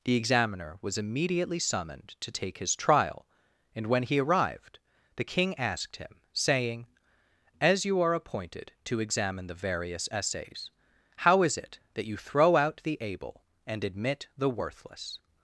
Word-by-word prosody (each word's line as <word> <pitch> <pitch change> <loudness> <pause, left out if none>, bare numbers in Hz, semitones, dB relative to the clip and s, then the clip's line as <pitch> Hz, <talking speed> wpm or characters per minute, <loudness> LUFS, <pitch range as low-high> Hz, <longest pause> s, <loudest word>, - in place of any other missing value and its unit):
The 125 - +2
Examiner 110 - +1
was 100 0 -3
immediately 170 +11 -1
summoned 80 - -3
to - - -6
take - - -6
his - - +1
trial, - - +3 0.5
and 110 0 -6
when 125 +3 +3
he 135 +4 0
arrived 180 - +1 0.4
the - - -2
King 185 +1 +1
asked 425 0 -3
him, - - -16
saying, 120 -5 +1 0.7
"As 190 +1 +5
you 195 -2 +2
are 170 0 +4
appointed 105 - -8
to 120 - -2
examine 100 -4 -2
the 90 - -10
various 85 -1 -4
essays, - - -4 0.5
how 180 +2 +7
is 160 - +3
it - - -11 0.2
that - - -6
you 105 -1 -6
throw 155 - +5
out 150 +2 +2
the 155 -2 -2
able 100 -5 -9 0.2
and 110 -1 -5
admit 110 +9 -3
the 135 +1 +2
worthless?" 125 -5 -7
120 Hz, 155 wpm, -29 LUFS, 100-165 Hz, 0.7 s, how